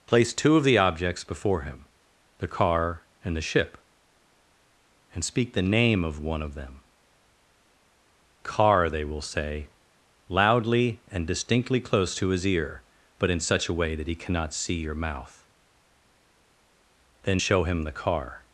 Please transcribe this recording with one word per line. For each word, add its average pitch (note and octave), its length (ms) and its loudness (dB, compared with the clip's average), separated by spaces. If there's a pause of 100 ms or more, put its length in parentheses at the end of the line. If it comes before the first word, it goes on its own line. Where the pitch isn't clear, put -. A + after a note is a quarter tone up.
Place A#2+ 280 4
two D#3 240 4
of D3+ 60 4
the C3 140 6
objects F2+ 460 2
before F#2 380 -2
him, C2+ 240 -12 (540)
the F#2+ 80 -6
car E2+ 560 0 (200)
and E2+ 120 -4
the D#2+ 60 -2
ship, - 360 -2 (1400)
and F2 100 -6
speak B2 300 -2
the G2+ 80 0
name G#2+ 420 4
of D2+ 160 -4
one D#2 220 -4
of D2+ 120 -8
them, C#2 280 -14 (1600)
"car," G2+ 460 4
they D2+ 160 -4
will D2+ 160 -8
say, D2+ 480 -6 (580)
loudly A2+ 800 2
and E2+ 200 -4
distinctly A#2+ 520 0
close F#2+ 360 0
to F#2+ 140 -2
his F#2 160 0
ear, D#2 380 -2 (360)
but F#2+ 100 2
in F2 100 0
such - 300 0
a F#2+ 40 -2
way E2 220 0
that D#2 120 -6
he E2+ 80 -4
cannot E2 380 -4
see - 220 -4
your D#2 200 -6
mouth. D2+ 500 -8 (1800)
Then F#2+ 180 0
show F#2 260 2
him E2+ 200 -2
the D2+ 80 -6
car. D2+ 520 -4 (100)